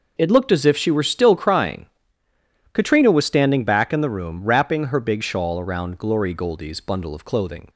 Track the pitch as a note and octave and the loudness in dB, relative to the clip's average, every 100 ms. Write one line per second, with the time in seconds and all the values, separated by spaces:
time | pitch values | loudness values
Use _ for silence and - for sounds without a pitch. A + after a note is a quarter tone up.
0 | _ - E3 B3+ B3+ E3 D3 C#3+ - D3 | _ -4 2 2 4 2 4 2 0 0
1 | D3 - A#3+ F3+ - F#3 F#2 - - _ | -2 2 4 4 2 0 -2 -6 -18 _
2 | _ _ _ _ _ _ _ - - D4+ | _ _ _ _ _ _ _ -4 2 4
3 | B3+ D#3 - D3 C#3 C#3 A2 G#2 A2+ D3+ | 6 4 2 2 2 2 2 0 0 -2
4 | D3 G2+ E2+ E2+ G2+ B2 D3 D#3 D3 C3+ | -4 -4 -8 -6 0 0 2 -4 -2 -4
5 | A#2 G#2+ - G2 E2+ F2 F2+ F2+ F2 F2+ | -2 -4 -4 -4 -4 -4 -6 -6 -6 -6
6 | A2 G#2+ F#2+ E2 F2 D#2+ D2+ D#2+ - F#2+ | -4 -2 -2 -4 -6 -6 -10 -10 -6 -6
7 | E2 D2 - A#2+ F#2 E2 E2 | -6 -12 -6 -4 -4 -10 -16